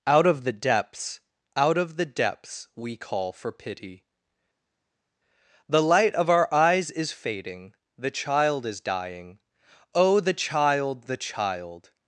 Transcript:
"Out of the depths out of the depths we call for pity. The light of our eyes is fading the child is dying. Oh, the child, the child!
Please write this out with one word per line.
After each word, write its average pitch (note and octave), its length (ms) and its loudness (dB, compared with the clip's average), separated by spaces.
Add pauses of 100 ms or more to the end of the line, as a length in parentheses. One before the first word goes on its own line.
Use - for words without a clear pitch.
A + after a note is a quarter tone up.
"Out D3+ 180 6
of D3+ 180 2
the B2+ 100 -2
depths G#2+ 640 -2 (360)
out D3+ 220 4
of E3+ 180 -4
the E3+ 100 -2
depths - 680 -4
we A#2 200 -10
call F#2 380 -6
for - 180 -10
pity. G2 540 -14 (1600)
The D#3 120 4
light F3 360 4
of E3 120 2
our E3+ 240 4
eyes E3+ 380 4
is D#3+ 220 -6
fading F#2+ 600 -10 (240)
the C3 140 -6
child C#3+ 560 0
is G#2 140 -8
dying. F2+ 580 -8 (560)
Oh, F#3+ 260 4
the F3+ 140 -2
child, C#3+ 720 -2
the B2+ 120 -6
child! F2+ 760 -6 (160)